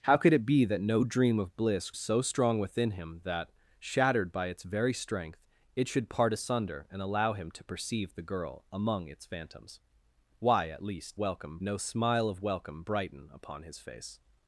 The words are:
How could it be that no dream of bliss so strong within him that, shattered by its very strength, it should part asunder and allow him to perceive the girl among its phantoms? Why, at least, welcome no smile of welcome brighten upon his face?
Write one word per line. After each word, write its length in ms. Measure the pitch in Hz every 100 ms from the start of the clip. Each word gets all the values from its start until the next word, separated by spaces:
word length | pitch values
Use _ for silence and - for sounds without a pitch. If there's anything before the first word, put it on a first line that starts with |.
How 120 | - 147
could 160 | 170
it 140 | 151 110
be 180 | 143
that 160 | 110 98
no 220 | 104 113
dream 340 | 120 123 123 110
of 180 | 92
bliss 360 | - 113 95 -
so 280 | - - 110
strong 380 | 131 - 120 113
within 340 | 98 - 117
him 300 | 90 82 82
that, 260 | 90 85 85 _ _ _
shattered 520 | - - 131 120 90
by 180 | 92 90
its 140 | 87
very 300 | 87 104 123
strength, 500 | 123 - 101 80 - _ _ _
it 140 | - 127
should 220 | 139 110
part 240 | - 117
asunder 520 | 110 - 120 101 73 76
and 100 | 95
allow 320 | 95 104 110
him 180 | 101 82
to 120 | -
perceive 500 | - 92 - 113 95
the 80 | -
girl 420 | 85 95 80 65 _
among 380 | 95 107 104 80
its 160 | 71
phantoms? 560 | - 85 80 - - - _ _ _ _ _ _
Why, 300 | 117 110 82
at 140 | 76
least, 340 | 101 90 - -
welcome 400 | 101 90 76 82
no 140 | 98 101
smile 520 | - 113 117 117 110
of 140 | 95
welcome 400 | 101 92 - 78
brighten 480 | 85 104 95 69 73
upon 320 | - - 73
his 120 | 80 -
face? 420 | - 58 - - _ _